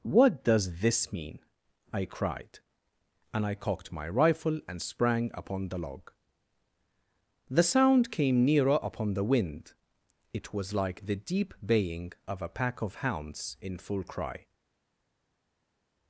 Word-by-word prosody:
'What 245 - +6
does 100 -7 +3
this 115 0 +3
mean?' 80 -5 -8 0.5
I - - -1
cried, - - -6 0.8
and 110 -1 +1
I 105 - -1
cocked 100 -2 -5
my 80 -2 -7
rifle 155 - +3
and 90 -2 -8
sprang 120 -1 +1
upon 95 -1 -6
the 90 - -5
log. 75 -6 -9 1.4
The 150 +7 +5
sound 260 +4 +6
came 130 -5 +3
nearer 145 0 +5
upon 105 -3 -3
the 100 +1 -1
wind. 105 - 0 0.6
It - - -8
was 100 -1 -4
like 95 -1 -2
the 105 -1 -2
deep 185 - -3
baying 90 -5 0
of 95 -1 -6
a 85 - -5
pack 125 +7 -3
of 105 -4 -4
hounds 75 -2 -5
in 95 -2 -7
full 95 +1 -5
cry. - - -8
105 Hz, 140 wpm, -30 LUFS, 90-130 Hz, 1.4 s, What